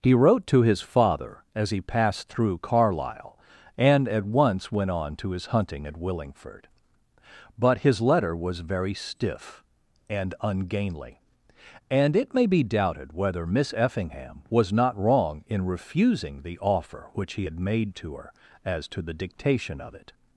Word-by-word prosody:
He 130 Hz, 0 st, +7 dB
wrote 185 Hz, -, +6 dB
to 130 Hz, -4 st, +6 dB
his 105 Hz, -6 st, +4 dB
father -, -, +1 dB
as 105 Hz, -1 st, -2 dB
he 100 Hz, -3 st, -2 dB
passed 110 Hz, 0 st, 0 dB
through 110 Hz, -7 st, -1 dB
Carlisle, 110 Hz, -, 0 dB, 0.4 s
and 135 Hz, 0 st, +6 dB
at 110 Hz, -2 st, -1 dB
once 115 Hz, -3 st, +2 dB
went 100 Hz, -3 st, -1 dB
on 80 Hz, -4 st, -4 dB
to 95 Hz, -, -6 dB
his 90 Hz, 0 st, -7 dB
hunting 95 Hz, -11 st, -2 dB
at 75 Hz, +2 st, -11 dB
Willingford. 85 Hz, -6 st, -9 dB, 0.9 s
But 125 Hz, 0 st, +4 dB
his 135 Hz, -6 st, +3 dB
letter 115 Hz, -, +3 dB
was 85 Hz, +1 st, -5 dB
very 95 Hz, +3 st, -3 dB
stiff -, -, -7 dB, 0.5 s
and 95 Hz, -3 st, -4 dB
ungainly, 95 Hz, -4 st, -4 dB, 0.7 s
and 140 Hz, +4 st, +3 dB
it 235 Hz, +7 st, +1 dB
may 250 Hz, -2 st, +4 dB
be 185 Hz, -6 st, +4 dB
doubted 95 Hz, -, -2 dB
whether 90 Hz, -1 st, -2 dB
Miss 130 Hz, +12 st, 0 dB
Effingham 85 Hz, -, -3 dB
was 115 Hz, -4 st, +2 dB
not 125 Hz, +2 st, +3 dB
wrong 100 Hz, -, +2 dB
in 100 Hz, -4 st, -2 dB
refusing 90 Hz, -, 0 dB
the 85 Hz, +2 st, -11 dB
offer 95 Hz, -5 st, -2 dB
which -, -, -6 dB
he -, -, -4 dB
had 80 Hz, -, -7 dB
made 100 Hz, +1 st, -2 dB
to -, -, -11 dB
her -, -, -16 dB, 0.3 s
as -, -, -4 dB
to -, -, -7 dB
the 85 Hz, 0 st, -8 dB
dictation 110 Hz, -, -3 dB
of -, -, -14 dB
it. -, -, -21 dB
100 Hz, 160 wpm, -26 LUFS, 90-120 Hz, 0.9 s, He